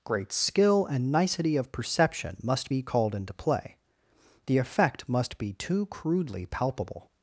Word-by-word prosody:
Great - - -3
skill 200 -1 +5
and 130 -3 -1
nicety 165 -1 +2
of 135 -2 -1
perception 160 +7 0
must 130 +3 -1
be 135 -1 -1
called 115 -4 0
into 100 0 -7
play. - - -2 0.7
The 130 - +3
effect 135 +4 +1
must 125 0 -1
be 105 -3 -5
too 190 - -2
crudely 155 - -3
palpable. 130 +1 -5
130 Hz, 150 wpm, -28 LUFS, 120-170 Hz, 0.7 s, skill